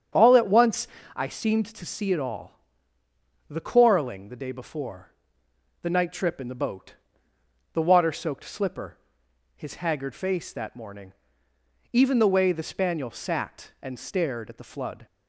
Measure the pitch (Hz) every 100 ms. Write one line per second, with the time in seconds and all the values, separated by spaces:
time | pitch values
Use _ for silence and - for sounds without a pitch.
0 | _ - 233 247 208 208 240 - - -
1 | - - 135 - 220 220 - - 165 -
2 | 196 170 131 104 87 _ _ _ _ _
3 | _ _ _ _ _ 151 - 240 240 185
4 | 127 98 101 120 131 123 - 156 127 95
5 | - _ _ _ _ _ _ _ 175 175
6 | 180 - 180 - 123 123 131 95 - -
7 | _ _ _ _ _ _ _ - 160 180
8 | 165 151 160 139 - - 196 190 95 -
9 | _ _ _ _ _ _ 147 - 170 147
10 | 135 - 190 180 - - 110 123 107 101
11 | 95 _ _ _ _ _ _ _ _ 240
12 | 262 254 214 190 185 160 151 - 185 170
13 | 123 - - 156 110 - - _ 135 123
14 | - 185 160 120 113 - - 143 120 95
15 | - _